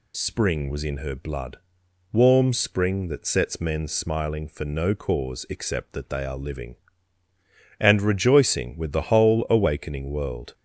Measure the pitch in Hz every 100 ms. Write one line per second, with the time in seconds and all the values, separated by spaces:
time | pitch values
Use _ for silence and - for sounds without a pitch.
0 | _ - - - 104 78 71 73 76 69
1 | 73 65 78 73 65 - _ _ _ _
2 | _ 107 127 131 131 120 - - 92 98
3 | 90 73 - 95 82 - 85 78 78 -
4 | - 78 78 76 76 - 73 76 90 104
5 | - 80 65 64 - - - 64 - 69
6 | 69 69 67 67 71 65 60 58 _ _
7 | _ _ _ _ _ _ _ _ 104 104
8 | 104 98 120 143 131 - 60 76 80 76
9 | - 110 110 113 - 113 95 73 - 71
10 | 69 73 69 62 - _